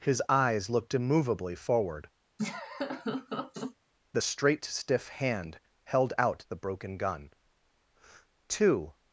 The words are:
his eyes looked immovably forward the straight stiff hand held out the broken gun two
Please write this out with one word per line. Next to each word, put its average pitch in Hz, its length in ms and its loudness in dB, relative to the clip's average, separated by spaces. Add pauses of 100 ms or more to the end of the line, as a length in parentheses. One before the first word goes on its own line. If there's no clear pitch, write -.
his 131 240 2
eyes 120 400 4
looked 117 280 0
immovably 123 580 2
forward 90 560 0 (2000)
the 113 100 2
straight 147 420 0
stiff - 460 -2
hand 101 500 -4 (240)
held 131 340 2
out 117 300 0
the - 80 -8
broken 95 420 -6
gun 87 360 -4 (1120)
two 110 480 2 (180)